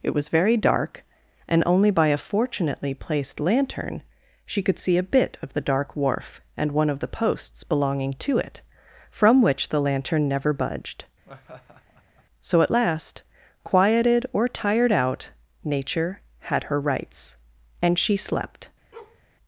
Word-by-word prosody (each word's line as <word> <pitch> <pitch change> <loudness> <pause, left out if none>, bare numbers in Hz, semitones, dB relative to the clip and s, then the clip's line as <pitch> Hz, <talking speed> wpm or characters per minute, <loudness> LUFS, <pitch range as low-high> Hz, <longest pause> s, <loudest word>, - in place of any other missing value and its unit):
It - - -1
was 150 -1 -2
very 195 +9 +4
dark, 220 - 0 0.4
and 165 0 +3
only 190 +4 +4
by 160 -5 +4
a 145 -1 +3
fortunately 180 - -2
placed 145 0 -5
lantern 230 - -1 0.4
she 205 - -2
could 190 0 0
see 180 -2 +2
a 180 - +2
bit 250 +8 +1
of 135 - -10
the 145 - -2
dark 140 0 -2
wharf 140 -4 -3 0.2
and 150 - -1
one 150 +1 +2
of 140 -1 -3
the - - -4
posts 225 -1 -3
belonging 140 -3 -1
to 270 - -1
it, - - -5 0.5
from 225 +5 +6
which 160 - +2
the 150 - +1
lantern 140 +2 0
never 140 +2 0
budged; 140 - -6 1.4
so 165 - +3
at - - +2
last, 170 -10 0 0.4
quieted 230 +6 +4
or 240 +1 +1
tired 230 0 +1
out, 130 0 0 0.3
nature 155 +6 -2 0.2
had - - -2
her 145 0 -1
rights, 140 - -4 0.4
and 175 0 +3
she 205 +1 +3
slept. 195 - -5
165 Hz, 150 wpm, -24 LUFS, 145-210 Hz, 1.4 s, from